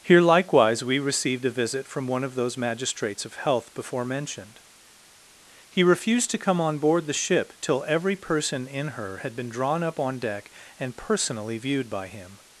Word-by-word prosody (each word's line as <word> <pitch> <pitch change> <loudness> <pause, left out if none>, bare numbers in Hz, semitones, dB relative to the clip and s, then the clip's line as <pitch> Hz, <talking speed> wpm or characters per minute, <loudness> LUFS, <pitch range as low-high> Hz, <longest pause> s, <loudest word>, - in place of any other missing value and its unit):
Here 175 -4 +9
likewise 165 - +6
we 130 +2 +2
received 135 -2 0
a 130 - +2
visit 125 +2 -2
from 140 -3 -6
one 130 +1 -1
of 135 -2 -5
those 125 0 -2
magistrates 120 -4 -3
of - - -13
health - - -1
before 125 -2 -5
mentioned. 135 +3 -7 1.1
He 185 - +3
refused 225 +8 +4
to 225 - -1
come 190 -3 +1
on 155 -2 0
board 160 +3 +3
the 145 - -3
ship - - +1
till 130 - 0
every 165 +6 +1
person 150 -7 -2
in 140 +2 -5
her 105 -8 -9
had 110 - -8
been 125 -1 -7
drawn 135 +8 -1
up 160 -1 -4
on 130 -2 -2
deck 105 -4 -6 0.3
and 130 -2 -7
personally 115 - -2
viewed 135 -1 -2
by 95 -2 -7
him. 100 0 -17
135 Hz, 185 wpm, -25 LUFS, 120-160 Hz, 1.1 s, Here